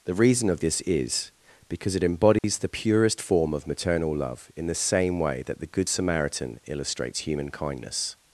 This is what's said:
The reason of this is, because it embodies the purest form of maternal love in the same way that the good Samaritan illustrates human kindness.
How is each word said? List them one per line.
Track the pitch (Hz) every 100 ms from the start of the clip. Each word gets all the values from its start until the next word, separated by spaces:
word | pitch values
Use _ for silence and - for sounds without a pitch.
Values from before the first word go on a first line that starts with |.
The | -
reason | 90 120 123 110
of | 82
this | 82 -
is, | - 80 62 - - _ _ - _
because | 87 101 92
it |
embodies | 87 85 107 107 107 -
the | -
purest | - 110 107 110 -
form | - 90 80
of | 76
maternal | 78 71 90 85 80
love | 76 65 60 -
in | - 82
the |
same | 82 - 95 90 87
way | 78 64 65
that | -
the |
good | 82 - 92
Samaritan | - 90 82 73 - 65 58 -
illustrates | 71 69 - 62 -
human | - 73 71
kindness. | - 73 65 53 - - - _